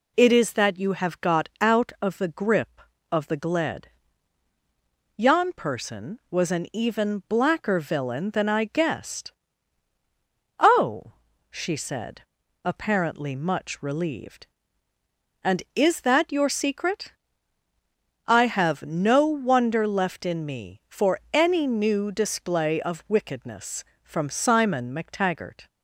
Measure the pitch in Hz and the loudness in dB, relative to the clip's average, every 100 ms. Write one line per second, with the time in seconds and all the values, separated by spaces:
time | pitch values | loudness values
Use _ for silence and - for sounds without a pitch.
0 | _ - 240 240 220 - 202 185 196 180 | _ 4 6 6 4 2 2 2 -4 -2
1 | 180 - 180 165 - _ 220 226 240 - | -4 -2 0 0 0 _ 2 2 0 -4
2 | 202 - 180 - 202 202 117 _ _ _ | -4 -2 -6 -4 0 0 0 _ _ _
3 | _ 160 147 156 165 175 151 90 - _ | _ -4 -2 -6 -2 -2 -2 -6 -14 _
4 | _ _ _ _ _ _ _ _ _ _ | _ _ _ _ _ _ _ _ _ _
5 | _ - 240 330 359 - 151 123 - 110 | _ 0 4 4 0 -4 -4 -4 -6 -10
6 | 117 226 _ 180 170 175 175 214 233 220 | -10 -12 _ 0 0 0 -4 -4 -2 -2
7 | 208 208 _ 220 277 320 - 185 143 151 | -2 -4 _ 0 2 0 0 -2 -2 -4
8 | 127 120 202 214 208 214 220 - 320 - | -2 -4 -4 -2 0 0 -2 0 -2 -2
9 | - - - _ _ _ _ _ _ _ | -10 -14 -14 _ _ _ _ _ _ _
10 | _ _ _ _ _ - 370 480 156 104 | _ _ _ _ _ 4 6 6 2 -4
11 | 113 _ _ _ _ - - 151 - 131 | -16 _ _ _ _ -10 -6 -6 -4 -8
12 | 101 - _ _ _ _ 175 - - 202 | -8 -14 _ _ _ _ -8 -6 -2 0
13 | 165 - 147 131 160 185 - - 143 147 | 0 -4 -8 -4 -2 -4 -4 -8 -6 -4
14 | 175 113 - - - _ _ _ _ _ | -4 -6 -12 -20 -20 _ _ _ _ _
15 | _ _ _ _ 185 185 - - 311 339 | _ _ _ _ -2 -2 -2 2 2 2
16 | 247 269 339 285 285 - 285 - 349 403 | 2 2 2 -2 -2 0 -4 -2 -4 -4
17 | - _ _ _ _ _ _ _ _ _ | -12 _ _ _ _ _ _ _ _ _
18 | _ _ - 233 240 208 170 143 143 165 | _ _ 2 4 4 2 0 -2 -4 -2
19 | 202 262 311 294 254 254 233 220 214 196 | 4 4 2 -2 2 2 2 0 -2 -2
20 | 185 - 180 165 151 127 92 98 _ - | -2 -4 -6 -6 -6 -10 -12 -18 _ 0
21 | 196 180 _ 302 349 359 285 226 214 202 | 0 0 _ 2 2 2 0 0 0 0
22 | 208 202 208 - - 170 156 160 160 165 | -2 -2 -4 -4 -2 0 0 -2 -4 -8
23 | _ 208 - 135 127 101 - - - _ | _ -2 -2 -12 -10 -14 -12 -12 -14 _
24 | _ 175 147 - - 226 220 143 123 143 | _ -6 -4 -2 2 4 2 -2 -6 -10
25 | - - 190 165 - - - _ | -10 -4 -2 -2 -12 -16 -20 _